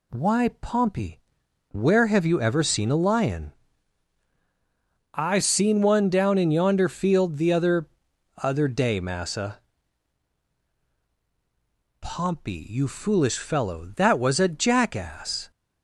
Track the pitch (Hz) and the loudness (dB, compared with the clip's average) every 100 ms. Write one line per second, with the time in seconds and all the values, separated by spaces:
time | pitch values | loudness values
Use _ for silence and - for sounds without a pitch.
0 | _ 120 180 233 240 - - 240 240 - | _ -4 0 0 0 -4 -6 -2 -2 -2
1 | 92 - _ _ _ _ _ 101 120 220 | -8 -10 _ _ _ _ _ -2 2 4
2 | 226 208 165 165 117 143 156 - 107 151 | 4 2 2 2 2 0 0 -2 0 0
3 | 180 233 165 85 76 _ _ _ _ _ | 2 0 0 -4 -10 _ _ _ _ _
4 | _ _ _ _ _ _ _ _ _ _ | _ _ _ _ _ _ _ _ _ _
5 | _ - 160 196 - - 208 214 202 214 | _ -6 -2 0 0 2 2 4 4 4
6 | 202 185 196 196 170 156 190 196 180 - | 4 2 2 2 2 4 2 2 0 0
7 | 190 190 185 143 170 170 175 175 156 _ | 2 2 2 0 0 2 2 0 -2 _
8 | _ _ _ - 131 139 143 120 123 101 | _ _ _ -6 -2 0 0 0 0 0
9 | 90 90 85 - 101 - _ _ _ _ | -2 -6 -6 -6 -8 -10 _ _ _ _
10 | _ _ _ _ _ _ _ _ _ _ | _ _ _ _ _ _ _ _ _ _
11 | _ _ _ _ _ _ _ _ _ _ | _ _ _ _ _ _ _ _ _ _
12 | - - 175 165 117 85 87 117 139 - | -12 -6 -4 -4 -8 -10 -8 -4 -4 -4
13 | 208 208 131 - - 151 104 82 87 107 | 0 2 2 -2 -4 -4 -2 -6 -10 -2
14 | 202 170 127 135 190 151 240 247 233 107 | 0 2 0 2 0 0 0 2 0 -4
15 | 85 78 - - - _ _ _ | -10 -12 -10 -10 -10 _ _ _